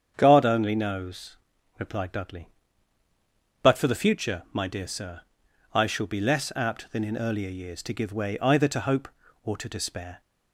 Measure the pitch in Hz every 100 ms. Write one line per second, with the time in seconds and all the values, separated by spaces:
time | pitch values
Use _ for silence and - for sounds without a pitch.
0 | _ - 139 143 120 113 104 107 107 95
1 | 92 90 - - _ _ _ - 104 107
2 | 92 104 92 90 80 _ _ _ _ _
3 | _ _ _ _ _ _ 131 - 143 120
4 | 208 214 - 90 - 107 95 101 87 -
5 | 95 87 _ _ _ _ _ - 110 -
6 | 104 101 104 147 - - 117 - - 113
7 | 107 113 113 107 95 92 90 85 - 113
8 | 107 104 101 107 127 143 143 135 104 135
9 | - _ _ _ - 104 - 92 - -
10 | 87 87 _ _ _